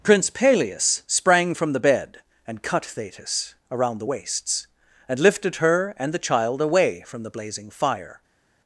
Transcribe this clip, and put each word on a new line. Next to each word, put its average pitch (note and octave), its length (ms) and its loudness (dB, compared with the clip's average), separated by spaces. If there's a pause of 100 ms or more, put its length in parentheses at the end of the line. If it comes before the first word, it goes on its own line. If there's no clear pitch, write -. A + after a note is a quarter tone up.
Prince G3+ 280 4
Peleus F3+ 720 0
sprang F3 480 2
from D#3 200 -2
the C3 60 0
bed A2+ 380 2 (300)
and A2+ 160 -12
cut E3+ 200 -2
Thetis - 680 -8 (160)
around A#2+ 300 -2
the G#2 60 -8
waists - 640 -6 (440)
and B2+ 100 -2
lifted F#3+ 380 2
her F3 400 2
and D3+ 160 -4
the F3 40 -4
child B2+ 440 0
away D3+ 440 2
from A#2 180 -12
the G#2+ 60 -10
blazing G#2+ 400 -12
fire. A2+ 480 -4 (480)